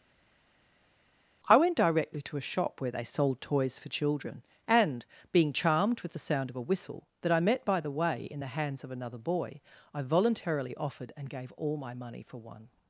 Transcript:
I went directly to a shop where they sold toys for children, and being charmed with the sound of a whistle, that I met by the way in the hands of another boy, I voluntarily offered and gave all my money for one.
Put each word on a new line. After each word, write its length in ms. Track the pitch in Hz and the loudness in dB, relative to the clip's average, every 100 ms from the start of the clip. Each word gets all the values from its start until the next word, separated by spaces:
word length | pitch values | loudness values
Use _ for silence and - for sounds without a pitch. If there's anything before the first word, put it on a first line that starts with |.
| _ _ _ _ _ _ _ _ _ _ _ _ _ _ - | _ _ _ _ _ _ _ _ _ _ _ _ _ _ 6
I 80 | 240 | 8
went 200 | 349 330 | 8 4
directly 440 | 175 160 - 151 | 4 4 0 -6
to 140 | - 147 | -6 -6
a 40 | |
shop 400 | - - - - | -4 -2 -2 -2
where 100 | 131 | -4
they 140 | 120 | -4
sold 360 | 117 - 143 127 | -4 0 2 0
toys 380 | - 143 135 - | 0 2 2 -2
for 100 | 131 | -8
children, 560 | - 147 147 120 143 _ _ - | -2 0 0 -6 -12 _ _ 2
and 380 | 233 185 123 - - - | 4 4 -2 -10 -20 2
being 220 | 175 151 | 4 4
charmed 480 | - 170 156 214 240 | 2 2 4 2 0
with 120 | 170 | -4
the 60 | 147 | -8
sound 320 | - 143 131 | -2 -2 -2
of 60 | 123 | -6
a 40 | |
whistle, 460 | 123 185 - - _ _ | -2 -2 -2 -12 _ _
that 120 | 170 | 0
I 80 | 165 | 2
met 240 | 175 254 | 4 2
by 160 | - 185 | 0 -2
the 100 | 151 | -2
way 360 | 139 165 123 113 | -2 -2 -2 -6
in 100 | 143 | -8
the 80 | 135 | -6
hands 360 | 131 147 135 | -4 -4 -4
of 80 | 131 | -8
another 280 | 127 120 117 | -8 -8 -6
boy, 420 | 117 180 120 - _ - _ | -2 -2 -2 -10 _ -20 _
I 100 | 147 | -8
voluntarily 720 | 131 165 226 226 180 147 127 | 2 4 4 0 -2 -2 -2
offered 380 | - 147 - 123 - | -6 -6 -6 -14 -10
and 120 | 135 | -10
gave 240 | 135 127 | -8 -10
all 240 | - 151 151 | -6 -4 -4
my 160 | 127 | -6
money 300 | 123 120 123 - | -8 -10 -12 -14
for 120 | 120 | -14
one. 300 | 113 113 113 _ | -14 -16 -18 _